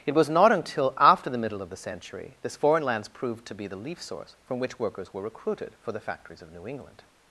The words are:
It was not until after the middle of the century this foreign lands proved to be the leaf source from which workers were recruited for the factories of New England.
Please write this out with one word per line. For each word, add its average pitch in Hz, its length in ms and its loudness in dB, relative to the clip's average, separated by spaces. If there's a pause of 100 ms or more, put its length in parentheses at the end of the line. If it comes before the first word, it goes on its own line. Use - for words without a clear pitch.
It 139 100 -2
was 151 140 6
not 180 220 8
until 151 460 0
after 160 320 8
the 127 80 -4
middle 107 240 -4
of 92 80 -8
the 92 60 -10
century 90 680 -12
this - 140 -8
foreign 156 280 4
lands 113 240 -2
proved 117 380 -8
to 110 100 -12
be 101 120 -10
the 95 80 -10
leaf 127 260 -10
source - 420 -12
from 127 160 -8
which 127 200 -6
workers 98 340 -6
were 98 80 -6
recruited - 580 -8
for - 120 -8
the 104 80 -8
factories - 420 -12
of 80 100 -18
New 87 160 -14
England. 120 360 -14 (260)